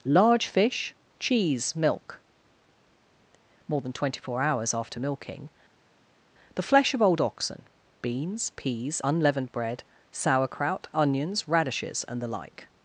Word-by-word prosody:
Large 215 Hz, -, +6 dB
fish, 210 Hz, +6 st, +1 dB, 0.2 s
cheese, 165 Hz, -, +1 dB
milk 160 Hz, -2 st, -1 dB, 1.5 s
more 145 Hz, -2 st, -1 dB
than 130 Hz, -1 st, -7 dB
twenty 135 Hz, 0 st, -3 dB
four 125 Hz, 0 st, -4 dB
hours 125 Hz, -6 st, +1 dB
after 115 Hz, 0 st, -5 dB
milking, 140 Hz, +2 st, -6 dB, 1.0 s
the -, -, -2 dB
flesh 275 Hz, 0 st, +5 dB
of 250 Hz, -, 0 dB
old 180 Hz, -6 st, +5 dB
oxen, -, -, -2 dB, 0.4 s
beans, 150 Hz, -, -3 dB
peas, 130 Hz, +4 st, -3 dB
unleavened 140 Hz, -3 st, +2 dB
bread, 120 Hz, 0 st, -4 dB, 0.3 s
sauerkraut, 130 Hz, +2 st, 0 dB
onions, 155 Hz, +7 st, +1 dB
radishes 160 Hz, -6 st, 0 dB
and 120 Hz, 0 st, -6 dB
the 120 Hz, -, -4 dB
like. 115 Hz, -, -9 dB
145 Hz, 120 wpm, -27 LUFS, 125-165 Hz, 1.5 s, Large